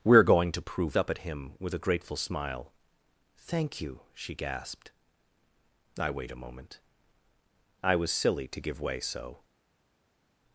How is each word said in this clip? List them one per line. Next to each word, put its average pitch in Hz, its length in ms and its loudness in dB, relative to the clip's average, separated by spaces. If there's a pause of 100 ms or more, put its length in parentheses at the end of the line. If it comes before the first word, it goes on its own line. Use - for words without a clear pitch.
We're 113 200 12
going 87 300 6
to - 80 -4
prove 82 360 -2
up 95 120 0
at 80 100 -4
him 73 400 -8
with 90 140 -4
a 85 60 -4
grateful 85 380 -2
smile. 69 540 -6 (680)
"Thank 160 420 -4
you!" 67 220 -8 (120)
she - 220 -10
gasped. - 560 -8 (1040)
"I 78 120 -2
wait 67 220 -6
a 62 40 -10
moment 62 440 -16 (1000)
I 92 140 4
was 85 160 0
silly 80 380 0
to - 100 -10
give 73 220 -6
way 67 180 -4
so. 62 400 -10 (1160)